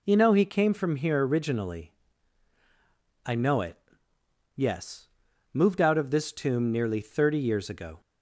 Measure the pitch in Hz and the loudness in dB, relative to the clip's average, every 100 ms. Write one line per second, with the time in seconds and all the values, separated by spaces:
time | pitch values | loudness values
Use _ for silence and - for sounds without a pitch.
0 | - 208 226 202 196 - 214 208 180 143 | 2 4 6 4 2 2 0 0 -2 -2
1 | 160 147 131 156 156 120 92 82 80 _ | 0 0 2 0 0 -4 -4 -8 -12 _
2 | _ _ _ _ _ _ _ _ _ _ | _ _ _ _ _ _ _ _ _ _
3 | _ _ - 117 131 139 87 - _ _ | _ _ -6 -2 0 0 -2 -10 _ _
4 | _ _ _ _ _ - 131 90 - - | _ _ _ _ _ -4 -2 -2 -10 -18
5 | _ _ _ _ _ 131 196 185 160 156 | _ _ _ _ _ 0 0 4 2 2
6 | 139 151 151 - 139 123 120 113 117 110 | 0 -2 -2 -6 -4 -2 0 -2 -2 -4
7 | - - 151 151 123 107 - 92 85 78 | -6 0 0 0 -2 -2 -4 -12 -14 -16
8 | _ _ | _ _